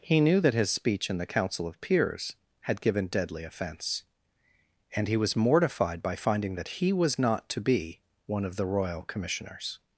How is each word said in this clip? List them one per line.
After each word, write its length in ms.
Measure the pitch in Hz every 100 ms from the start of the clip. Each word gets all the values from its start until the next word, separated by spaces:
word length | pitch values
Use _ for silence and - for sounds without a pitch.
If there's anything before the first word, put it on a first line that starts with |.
He 180 | - 160
knew 220 | 151 190
that 160 | 170
his 160 | 113 104
speech 380 | - - 101 -
in 80 | 92
the 100 | 90
Council 400 | 120 92 - 85
of 140 | -
Peers 560 | - 180 90 80 - - _ _
had 200 | - 107
given 260 | 113 101 95
deadly 360 | 101 87 80
offence: 640 | 80 - 90 78 - - _ _ _ _ _ _ _ _ _
and 120 | - 101
he 100 | 110
was 200 | 104 113
mortified 640 | 113 160 165 - 87 82
by 140 | 92
finding 400 | 90 - 104 101
that 240 | 92 82 -
he 140 | 180
was 260 | 190 165 -
not 300 | 127 110 _
to 120 | -
be 400 | 107 120 82 - _ _
one 200 | - 104
of 120 | 98 95
the 80 |
royal 380 | 95 98 92 85
Commissioners. 760 | - 104 90 - - - - - _